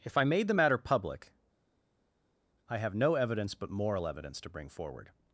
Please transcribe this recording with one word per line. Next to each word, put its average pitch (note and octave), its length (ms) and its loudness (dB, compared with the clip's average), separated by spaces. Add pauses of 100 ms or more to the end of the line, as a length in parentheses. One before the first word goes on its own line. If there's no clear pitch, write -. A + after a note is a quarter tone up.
If - 140 -2
I C#3 60 6
made F3 240 2
the G#3 80 2
matter D3+ 240 6
public, G2 560 -2 (1400)
I A#2 80 -2
have G#2+ 160 -2
no C#3+ 220 2
evidence A2+ 400 -2
but - 180 -8
moral G2+ 340 -2
evidence D2 360 -8
to E2 80 -14
bring D2+ 180 -12
forward. C2+ 440 -12 (220)